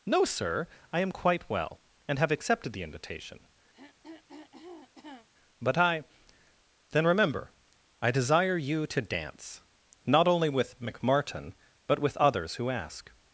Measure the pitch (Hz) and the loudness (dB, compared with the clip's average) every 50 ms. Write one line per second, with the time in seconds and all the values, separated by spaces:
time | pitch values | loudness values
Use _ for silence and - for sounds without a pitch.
0 | _ 196 277 370 392 - - - 104 85 82 110 170 - - - - _ - 170 | _ 2 4 4 4 2 0 -2 -2 -2 0 -2 -4 -6 -12 -20 -14 _ -2 -2
1 | 190 190 - - - 175 180 165 - - 113 92 82 - - - _ _ _ _ | -2 -2 -4 0 2 2 2 2 -2 -2 -2 -2 -2 -4 -8 -18 _ _ _ _
2 | _ - 143 131 165 147 151 - - - 233 226 - 139 104 98 87 78 76 - | _ -6 0 0 2 2 2 -2 2 0 0 0 0 -8 -8 -8 -8 -10 -10 -14
3 | - - - - - - - - _ _ _ _ _ _ _ - 269 294 _ _ | -10 -10 -10 -10 -10 -14 -16 -18 _ _ _ _ _ _ _ -20 -20 -20 _ _
4 | _ 370 330 311 _ _ 285 302 302 _ _ 262 311 359 349 311 269 _ _ 277 | _ -20 -20 -20 _ _ -20 -20 -20 _ _ -20 -18 -18 -18 -18 -20 _ _ -20
5 | - 302 277 240 226 _ _ _ _ _ _ _ 117 127 135 165 175 175 170 156 | -18 -18 -18 -18 _ _ _ _ _ _ _ _ -4 -2 2 2 2 2 0 -4
6 | 147 _ _ _ _ - _ _ _ _ _ _ _ _ _ _ _ _ - 151 | -8 _ _ _ _ -20 _ _ _ _ _ _ _ _ _ _ _ _ 0 2
7 | 160 165 175 202 214 156 127 - - - _ _ _ _ _ _ _ _ _ _ | 4 4 4 4 2 0 0 -6 -8 -10 _ _ _ _ _ _ _ _ _ _
8 | 113 117 120 135 123 120 151 170 185 185 185 175 143 131 156 160 156 - - 139 | -2 0 2 2 2 4 4 4 4 2 -2 -2 -2 -2 -2 -2 -4 -2 -2 -4
9 | 113 - 98 85 78 73 - - - - - - _ _ _ _ _ _ _ _ | -4 -2 -6 -6 -6 -8 -12 -14 -18 -18 -18 -18 _ _ _ _ _ _ _ _
10 | _ 123 135 156 170 175 180 170 165 156 135 131 117 - - _ 120 113 - - | _ 4 4 6 6 6 4 4 2 0 2 0 -2 -2 -6 _ -10 -10 -8 -2
11 | - 120 135 147 - - - 73 69 80 - _ _ _ _ _ _ - 143 139 | 2 2 2 2 2 -2 -8 -10 -10 -10 -14 _ _ _ _ _ _ 0 0 2
12 | 143 135 - - - 143 117 95 82 78 - - 123 123 131 113 82 76 - - | 2 -2 2 4 4 4 4 2 -4 -4 -6 -4 -4 -4 -2 -4 -6 -8 -12 -16
13 | - - - _ _ _ | -18 -20 -20 _ _ _